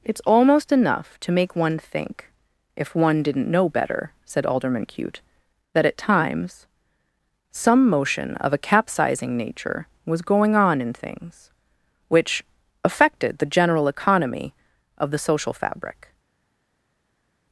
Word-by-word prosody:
'It's 220 -2 -5
almost 275 +7 +5
enough 260 -4 +1
to - - -5
make 180 0 0
one 160 -1 0
think, 75 - -10 0.4
if - - -8
one 160 -2 +3
didn't 145 -1 -2
know 180 +1 +3
better,' - - -4
said - - -3
Alderman 130 -3 -2
Cute, - - -11 0.5
'that - - +3
at - - +1
times 90 +2 -1 0.9
some 250 +3 +4
motion 140 - -1
of 140 - -3
a - - +3
capsizing 140 - 0
nature 115 - -7 0.2
was 165 +1 -3
going 210 +3 +3
on 185 -9 +4
in 120 -1 -6
things, 170 +6 -15 0.6
which 165 0 +2 0.4
affected 300 0 +2
the 155 - -1
general 160 -1 +2
economy 170 -1 0 0.4
of 150 -1 -3
the 150 - -2
social 150 -1 -1
fabric. - - -9
165 Hz, 130 wpm, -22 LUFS, 145-205 Hz, 0.9 s, almost